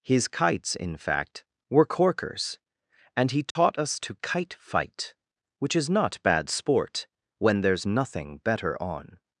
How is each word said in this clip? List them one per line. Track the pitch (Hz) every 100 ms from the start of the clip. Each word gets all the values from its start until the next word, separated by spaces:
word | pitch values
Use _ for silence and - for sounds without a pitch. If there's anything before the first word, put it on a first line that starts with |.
His | - 127 -
kites, | - 170 - -
in | - 90 78
fact, | - 71 73 - _ _ _
were | 135
corkers, | 160 - 185 175 - - - - _ _ _ _ _
and | - 127
he | 139
taught | 147 - 170 -
us | 151 -
to | - -
kite | - 180 175 -
fight, | - 87 71 - - _ _ _ _ _
which | 139
is | 165 143
not | 202 127 -
bad | 95 80 76
sport | - - 123 - - - _ _ _
when | 107 104
there's | 95 92
nothing | 101 113 135 87 73 73
better | 113 110 90 -
on. | 90 76 - - _ _